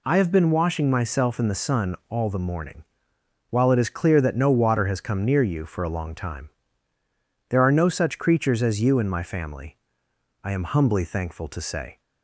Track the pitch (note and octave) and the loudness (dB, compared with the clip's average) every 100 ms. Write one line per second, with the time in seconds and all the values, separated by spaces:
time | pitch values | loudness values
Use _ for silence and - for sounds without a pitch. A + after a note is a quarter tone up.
0 | - F3 F3+ F#3+ E3 D#3+ F3 - C#3+ B2+ | 2 2 4 4 4 4 2 2 2 2
1 | A#2+ - B2 A#2 A2+ F#2+ - B2+ F#2+ F2 | 0 0 0 0 -2 -2 -2 0 -2 -6
2 | _ A#2 A2 F#2+ F2+ F2 D#2 - - _ | _ -4 -4 -2 -4 -6 -10 -14 -20 _
3 | _ _ _ _ _ A#2+ B2+ B2 A2+ - | _ _ _ _ _ 0 2 2 0 0
4 | E3 D3+ B2+ G2 C#3 B2 A2+ A2 G2 F#2+ | 4 4 4 0 2 2 2 2 0 -2
5 | - G2 A2 C#3+ A2+ D#2+ D#2+ - F2 E2 | -4 -2 0 2 0 -2 -8 -6 -4 -4
6 | D#2+ D#2+ F2 C#2+ C#2+ _ _ _ _ _ | -8 -10 -10 -10 -16 _ _ _ _ _
7 | _ _ _ _ _ B2+ C3 D3 F3 - | _ _ _ _ _ 2 4 4 2 0
8 | E3 - - E3 - A2+ A#2+ G#2 A#2+ C3+ | -4 -2 0 0 0 0 0 0 2 2
9 | G2+ F2 E2+ F#2 D#2+ C#2 D2+ _ _ _ | 0 -4 -6 -8 -8 -10 -16 _ _ _
10 | _ _ _ _ G2 F#2+ F2 D3 C3+ G#2 | _ _ _ _ -6 -4 -2 2 2 2
11 | F2 G2+ F2 - D#2+ - - D#2+ B1 - | -2 -4 -6 -8 -10 -10 -8 -10 -10 -16
12 | _ _ | _ _